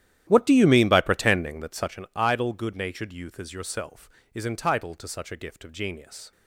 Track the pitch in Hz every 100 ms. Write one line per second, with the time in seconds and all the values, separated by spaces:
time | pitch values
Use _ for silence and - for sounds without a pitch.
0 | _ _ _ 226 - 262 185 123 107 95
1 | - 98 113 92 78 78 80 - 110 -
2 | 95 - 113 120 120 107 113 101 92 -
3 | 107 90 85 - 82 92 92 - 80 -
4 | _ _ _ 110 113 113 170 135 90 82
5 | 92 - 85 87 82 _ 82 82 101 80
6 | - - - _